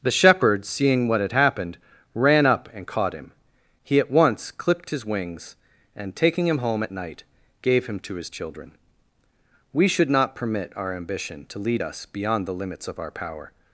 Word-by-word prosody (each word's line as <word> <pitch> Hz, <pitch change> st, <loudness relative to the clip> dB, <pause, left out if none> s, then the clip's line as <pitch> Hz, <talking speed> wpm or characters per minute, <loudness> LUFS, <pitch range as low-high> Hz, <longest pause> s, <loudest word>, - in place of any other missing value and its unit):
The 125 Hz, -, +1 dB
shepherd, 175 Hz, -, +6 dB
seeing 125 Hz, +4 st, +2 dB
what 115 Hz, -2 st, +2 dB
had 100 Hz, -, -2 dB
happened, 130 Hz, -10 st, +2 dB, 0.4 s
ran 145 Hz, +5 st, +5 dB
up 130 Hz, -, +3 dB
and -, -, -13 dB
caught -, -, -2 dB
him. -, -, -14 dB, 0.5 s
He 140 Hz, +1 st, +3 dB
at -, -, 0 dB
once 160 Hz, +4 st, +3 dB
clipped 175 Hz, 0 st, -2 dB
his 140 Hz, -7 st, -5 dB
wings, 90 Hz, -6 st, -6 dB, 0.4 s
and, 100 Hz, -2 st, -10 dB
taking 170 Hz, +2 st, +2 dB
him 160 Hz, -3 st, +1 dB
home 115 Hz, -3 st, -2 dB
at 110 Hz, -, -4 dB
night, 90 Hz, -5 st, -10 dB, 0.4 s
gave 125 Hz, 0 st, +3 dB
him 105 Hz, -4 st, -6 dB
to 100 Hz, -, -10 dB
his 85 Hz, -2 st, -9 dB
children. -, -, -11 dB, 1.0 s
We 190 Hz, -, +5 dB
should 170 Hz, -5 st, +2 dB
not 135 Hz, -2 st, +2 dB
permit 110 Hz, -6 st, -4 dB
our 95 Hz, -2 st, -5 dB
ambition 85 Hz, -4 st, -8 dB
to 100 Hz, -, -10 dB
lead 115 Hz, +3 st, -1 dB
us -, -, -7 dB
beyond 105 Hz, -1 st, -3 dB
the 95 Hz, -, -5 dB
limits 95 Hz, 0 st, -8 dB
of -, -, -9 dB
our -, -, -8 dB
power. -, -, -10 dB
115 Hz, 190 wpm, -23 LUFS, 100-140 Hz, 1.0 s, shepherd